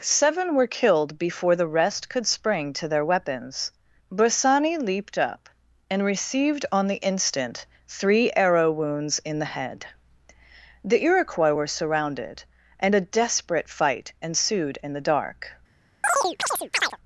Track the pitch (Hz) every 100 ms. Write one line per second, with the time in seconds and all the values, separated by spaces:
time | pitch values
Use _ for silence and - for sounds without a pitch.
0 | - - 285 330 359 277 247 - 233 160
1 | 151 156 175 - 175 175 170 160 180 -
2 | - 254 214 - 220 185 143 139 160 151
3 | 151 180 - 131 127 - - _ _ _
4 | _ 190 226 226 262 277 311 330 226 190
5 | 202 - 131 - - _ _ _ _ 196
6 | 196 190 - 269 285 294 - 196 196 202
7 | 190 190 - 139 123 - - _ _ -
8 | 196 214 247 - 190 170 160 156 147 147
9 | 147 - 156 151 147 147 127 98 - -
10 | _ _ _ _ - - - - 196 233
11 | 302 370 320 - 156 151 147 - 160 156
12 | 147 135 - - - _ _ - 196 202
13 | 180 220 233 - - 165 - - 151 113
14 | - _ 165 165 - 208 147 - 143 143
15 | 139 147 87 - - - _ _ _ _
16 | 784 605 392 - - - 330 - - 208